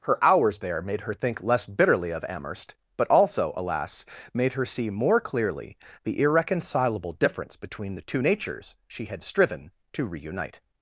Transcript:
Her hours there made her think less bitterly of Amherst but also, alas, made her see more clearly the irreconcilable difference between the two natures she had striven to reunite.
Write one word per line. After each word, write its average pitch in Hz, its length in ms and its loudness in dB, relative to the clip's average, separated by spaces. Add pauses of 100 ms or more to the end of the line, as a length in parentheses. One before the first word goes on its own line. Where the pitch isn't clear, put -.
Her 135 180 4
hours 135 360 6
there 87 220 -2
made 101 200 -4
her 110 120 -6
think 120 300 -2
less 120 240 2
bitterly 104 420 2
of 82 140 -4
Amherst 78 500 -10 (240)
but 123 140 2
also, 143 440 4
alas, 85 480 -4 (300)
made 123 200 0
her 131 120 -2
see 113 240 -4
more 135 320 2
clearly 98 560 -4 (280)
the - 180 -2
irreconcilable 139 880 0
difference - 420 0
between 98 400 -8
the 85 80 -8
two 131 200 -2
natures 135 560 -2 (120)
she - 180 -10
had 98 180 -10
striven 82 480 0 (220)
to 147 120 -2
reunite. 82 560 -8 (200)